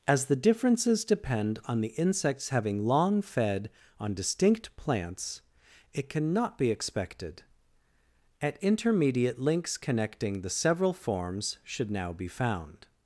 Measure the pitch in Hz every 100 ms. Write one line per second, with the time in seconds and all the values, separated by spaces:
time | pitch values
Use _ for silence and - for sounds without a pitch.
0 | - 139 127 135 208 226 254 233 233 220
1 | - 208 - 113 107 110 - 117 110 -
2 | 175 190 151 131 - 127 107 101 107 139
3 | 180 208 196 - 107 98 104 _ _ _
4 | 104 95 92 - 190 220 - - - 113
5 | 85 92 - - _ _ _ - _ -
6 | 135 156 156 190 233 - 127 104 - -
7 | 92 - 85 - _ _ _ _ _ _
8 | _ _ _ _ 147 - 196 214 233 208
9 | 139 123 123 123 135 165 165 - - 117
10 | 107 - 107 98 92 - 160 170 185 175
11 | - 95 90 95 - - - - 110 104
12 | 90 87 90 - 123 95 76 80 - _